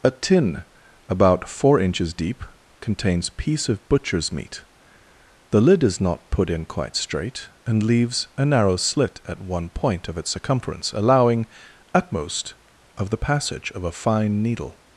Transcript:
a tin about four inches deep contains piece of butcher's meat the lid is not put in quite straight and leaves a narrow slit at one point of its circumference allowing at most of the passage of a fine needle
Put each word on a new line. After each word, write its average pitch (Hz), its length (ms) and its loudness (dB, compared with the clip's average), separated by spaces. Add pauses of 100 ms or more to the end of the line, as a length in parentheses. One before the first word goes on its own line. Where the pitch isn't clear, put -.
a 131 60 4
tin 131 540 0 (440)
about 92 400 4
four 139 320 4
inches 90 340 0
deep 85 300 -6 (360)
contains 92 500 0
piece - 400 -4
of 107 180 -2
butcher's 95 440 0
meat - 320 -10 (880)
the 107 100 6
lid 165 220 6
is 104 180 0
not 87 300 -2
put 90 180 0
in 80 160 -4
quite - 300 -8
straight - 540 -6 (160)
and 110 180 2
leaves 120 540 0
a 139 80 0
narrow 104 320 4
slit - 500 -2
at 90 140 -10
one 87 280 -6
point 98 380 -4
of 82 100 -8
its 78 120 -8
circumference - 640 -4
allowing 117 540 2 (480)
at - 180 -2
most - 420 -8 (420)
of 101 140 -6
the 110 80 -2
passage - 540 -4
of 90 120 -8
a 85 60 -2
fine 107 520 0
needle 113 380 -4 (160)